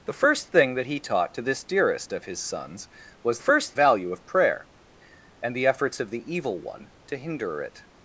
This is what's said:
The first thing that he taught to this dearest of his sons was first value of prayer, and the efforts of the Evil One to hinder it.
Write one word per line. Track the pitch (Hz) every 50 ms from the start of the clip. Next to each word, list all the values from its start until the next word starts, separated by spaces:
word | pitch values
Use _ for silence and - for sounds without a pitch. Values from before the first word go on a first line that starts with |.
| _
The | - -
first | - - 294 302 285 -
thing | - - 175 139 127 127
that | 127 123
he | 127 147 139
taught | - - 110 92 87 - -
to | - 117
this | 131 135 - -
dearest | - 185 196 170 107 76 65 - -
of | 98 87 -
his | 95 87 - -
sons | - 95 80 67 69 82 104 - _ - - - - - _
was | - 117 120 -
first | - - 285 302 - - -
value | - 143 139 120 101 90 87
of | 90 - -
prayer, | - - 185 175 110 78 - - - _ _ _ _ _ _ - - - - _ - _ _
and | - 123 123
the | 127 127
efforts | 131 127 - 143 127 - -
of | 123 98
the | 110 117 117 139 170
Evil | 180 147 127 98 85
One | - - - - 104 - - _ _
to | - 143
hinder | 131 131 165 160 135 110 90 78 73
it. | 69 - _ - - - _ _